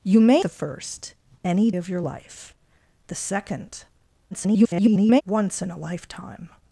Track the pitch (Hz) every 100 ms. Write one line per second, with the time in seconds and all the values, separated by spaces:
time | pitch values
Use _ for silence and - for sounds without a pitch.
0 | 190 220 226 294 170 - 143 135 - -
1 | - _ _ _ 180 175 226 180 175 180
2 | 160 127 - - - _ _ _ _ _
3 | _ 170 - 196 - 185 - - - _
4 | _ _ _ 190 190 208 226 170 220 196
5 | 214 247 185 214 196 - 185 170 156 175
6 | - - 190 - 175 _ _